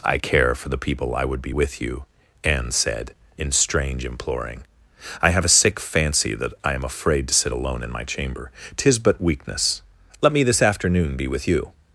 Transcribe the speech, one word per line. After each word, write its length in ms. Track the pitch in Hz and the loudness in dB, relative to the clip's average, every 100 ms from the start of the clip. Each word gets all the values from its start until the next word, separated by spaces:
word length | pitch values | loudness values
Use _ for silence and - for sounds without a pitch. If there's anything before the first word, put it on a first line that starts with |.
"I 140 | - 69 | 0 -2
care 380 | - 73 62 | 2 2 2
for 140 | 62 71 | 0 -4
the 100 | 65 | -4
people 360 | - 64 64 | -4 -4 -2
I 100 | 60 | -2
would 180 | 65 65 | -4 -4
be 120 | 67 | -4
with 300 | 67 71 - | -2 -2 -4
you," 240 | 60 64 - _ _ _ | -8 -10 -14 _ _ _
Anne 280 | 80 71 58 | -2 -2 -2
said, 420 | - - 57 55 - _ - | -2 -2 -4 -10 -14 _ -8
in 140 | 73 | -2
strange 540 | - - 82 69 64 64 | 0 0 0 -2 -4 -8
imploring. 580 | 62 - 62 58 58 - _ _ _ - - | -8 -6 -6 -6 -12 -18 _ _ _ -16 2
"I 80 | 85 | 4
have 160 | 90 87 | 4 4
a 40 | |
sick 300 | - - - | 4 4 0
fancy 540 | - 80 78 71 - 53 | -2 0 2 0 -2 -4
that 180 | 60 - | -6 -4
I 100 | - | -4
am 100 | 67 | -4
afraid 440 | 65 - 82 71 64 | -6 -2 0 0 2
to 60 | |
sit 180 | - - | 0 0
alone 320 | 60 65 60 | -2 -4 -4
in 80 | 58 | -6
my 120 | 58 | -8
chamber. 460 | 57 - 67 64 - - - - | -8 -6 -6 -6 -12 -16 -12 2
'Tis 220 | 139 117 | 4 6
but 220 | 113 - | 4 4
weakness. 640 | 85 71 - 50 - - - _ _ - | 2 0 -4 -2 -2 -2 -12 _ _ 2
Let 100 | 147 | 4
me 120 | 147 | 4
this 180 | 123 117 | 4 4
afternoon 540 | 113 101 90 90 78 65 | 4 4 2 2 2 -2
be 120 | 65 | -4
with 180 | 65 - | -2 0
you." 240 | 82 - _ _ | 0 0 _ _